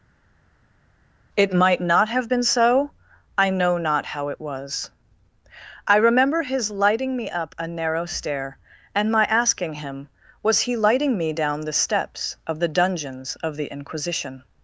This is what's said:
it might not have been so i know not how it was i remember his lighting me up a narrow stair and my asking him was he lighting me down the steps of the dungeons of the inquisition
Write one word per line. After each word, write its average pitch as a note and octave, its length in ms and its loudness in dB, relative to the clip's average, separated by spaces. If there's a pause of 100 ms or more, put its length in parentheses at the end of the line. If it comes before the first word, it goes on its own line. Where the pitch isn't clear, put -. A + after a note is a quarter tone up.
(1300)
it G3 200 2
might F3+ 260 4
not F3+ 300 4
have A#3+ 180 -2
been B3 160 0
so B3 480 4 (480)
i G3 140 2
know F3+ 260 2
not D3+ 260 0
how D3 260 -6
it C#3 100 -8
was C#3 500 -8 (960)
i G#3 120 6
remember B3+ 440 4
his B3 300 -4
lighting A3 440 0
me A#3 140 -6
up E3 260 -6
a E3 120 -6
narrow E3 380 -2
stair C#3 520 -6 (380)
and G#3+ 160 2
my A3 140 4
asking G#3+ 480 0
him C#3+ 340 -8 (340)
was G#3+ 200 2
he B3 140 0
lighting A#3+ 400 2
me D#3+ 160 0
down D3+ 280 0
the D3+ 200 -4
steps - 560 -4 (120)
of D#3 100 -4
the E3 100 0
dungeons D3+ 760 -2
of D3+ 140 -4
the D3+ 100 -4
inquisition C#3+ 760 -8 (220)